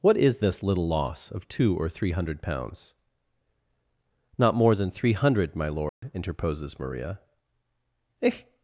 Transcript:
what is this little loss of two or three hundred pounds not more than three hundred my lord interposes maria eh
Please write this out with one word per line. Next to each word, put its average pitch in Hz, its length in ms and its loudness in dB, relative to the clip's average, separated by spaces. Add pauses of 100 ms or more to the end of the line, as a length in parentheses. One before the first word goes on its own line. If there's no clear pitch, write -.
what 214 160 4
is 135 220 4
this 98 240 0
little 92 240 0
loss 78 420 -2
of - 180 -10
two 104 300 0
or 80 100 -2
three 90 240 -2
hundred 80 300 -4
pounds 65 540 -8 (1400)
not 117 180 4
more 113 180 6
than 98 180 0
three 117 200 0
hundred 101 460 2
my 78 100 -2
lord 76 460 -6
interposes 78 680 -6
maria 65 400 -8 (1000)
eh 247 100 2 (320)